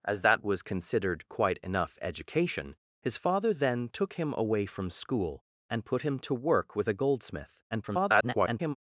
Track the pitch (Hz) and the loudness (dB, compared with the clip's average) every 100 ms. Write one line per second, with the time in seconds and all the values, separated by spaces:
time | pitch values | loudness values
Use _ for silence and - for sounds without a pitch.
0 | - 101 107 110 104 95 - 95 - 113 | -2 2 4 4 2 -2 -2 -4 0 0
1 | 95 80 - - 101 90 92 95 85 - | 0 -2 -6 0 2 2 -2 -2 -2 -4
2 | 90 80 - 160 175 - 69 - _ _ | -8 -8 -4 0 0 -2 -8 -14 _ _
3 | 127 - 180 190 220 165 135 120 120 - | -4 -2 0 0 0 2 2 2 -4 -4
4 | 196 - 151 - 110 107 101 - 92 - | -4 -2 -2 0 2 2 0 -4 -4 -4
5 | - 127 85 69 _ _ _ 117 - 127 | -2 -2 -2 -4 _ _ _ -6 -2 -2
6 | 147 135 - 123 143 120 - 104 104 95 | -2 -4 -2 -2 4 2 2 -2 0 2
7 | 139 131 - 78 71 _ _ 113 107 107 | 2 0 -2 -10 -10 _ _ -6 -2 0
8 | 139 107 120 123 90 120 165 143 | 4 4 4 2 2 2 -2 -4